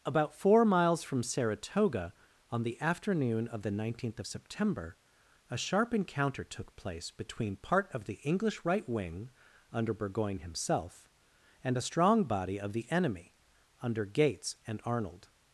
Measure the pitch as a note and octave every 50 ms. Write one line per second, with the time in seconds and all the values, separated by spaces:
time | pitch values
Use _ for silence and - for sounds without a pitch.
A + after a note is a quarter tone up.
0 | _ D3+ C3+ D#3 D3+ D3 - - - G3 G#3 A#3 A#3 G#3+ F#3+ F3 E3+ E3+ E3+ E3
1 | - - C#3 B2+ A2+ - - D3 B2 A2 G#2 - - - - G3+ G#3+ F#3+ B2 G2+
2 | E2+ F2 - _ - _ _ _ _ _ B2 A#2 A#2 A#2+ A#2 - D3 D#3+ F3 -
3 | - G#3+ F#3+ D#3+ C3+ A#2+ A2+ A2+ A#2 A#2 - G#2+ G2+ G#2+ G2+ G#2 G#2+ A2+ A#2 -
4 | - A2+ G#2 - G2+ - - G#2+ - _ - - G#3 G#3+ D#3 G#2+ E2 E2 - _
5 | _ _ _ _ _ _ _ _ _ _ B2 A#2+ - - F3+ G3 A#3 A#3 A#3+ G#3+
6 | F3+ - - C#3+ C#3 C#3 C3 - E2+ - - - G2 - _ - - G#2 E2 E2
7 | - - _ - G#2+ - - - A#2 G#2 G2 - - - F3 F#3+ G3 - - A#2
8 | G2+ - G2+ - - C#3+ E3+ F#3+ A3 A3 G3+ - - E3+ F3+ G#3+ G#3 - A#2 A2
9 | F#2 E2+ E2 F#2 A2+ C3 _ _ - - _ - _ _ - A#2 A2+ A2 G#2+ G2+
10 | G#2+ G2 F#2+ A2+ G#2+ G2+ G2 F#2 - E2+ E2 - - - E3 A#2 E2 F2+ - -
11 | - _ _ _ _ _ _ _ _ _ _ _ - C3 B2+ B2 - - - E3
12 | E3+ G3 A3+ A3+ F#3 B2 A2 F#2+ F#2 F2+ G2 G2+ G2+ G2+ G2+ - F2+ - D#3+ F3
13 | F#3 C#3 G2 E2+ E2+ - _ _ _ _ _ _ _ _ _ _ - A#2+ A2+ A2
14 | G#2 G2 G#2 C#3+ D3+ C#3+ G2+ - - - - _ _ - A2 G#2+ - A#2 A#2+ A#2+
15 | G#2+ E2+ E2+ F#2 - - _ _ _ _